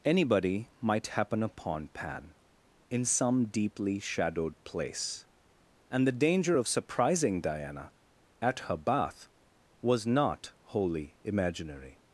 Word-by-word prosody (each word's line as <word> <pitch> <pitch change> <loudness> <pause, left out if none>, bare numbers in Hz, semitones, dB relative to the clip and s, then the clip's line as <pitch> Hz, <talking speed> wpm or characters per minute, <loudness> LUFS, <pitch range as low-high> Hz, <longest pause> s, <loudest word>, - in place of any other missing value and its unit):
Anybody 110 - +3
might 110 -1 0
happen 110 +1 0
upon 80 -8 -5
Pan - - -9 0.6
in 125 0 0
some 125 -1 +4
deeply 105 -2 -2
shadowed 80 -4 -2
place, - - -4 0.6
and 130 +1 +3
the 130 -2 +1
danger 175 +3 +5
of 120 - +3
surprising 150 - +2
Diana 75 -3 -6 0.5
at - - 0
her 85 - -1
bath 75 - -1 0.5
was 120 -2 +2
not 140 +5 +1
wholly 85 -8 -2
imaginary. 85 -10 -4
105 Hz, 115 wpm, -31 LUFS, 85-125 Hz, 0.6 s, danger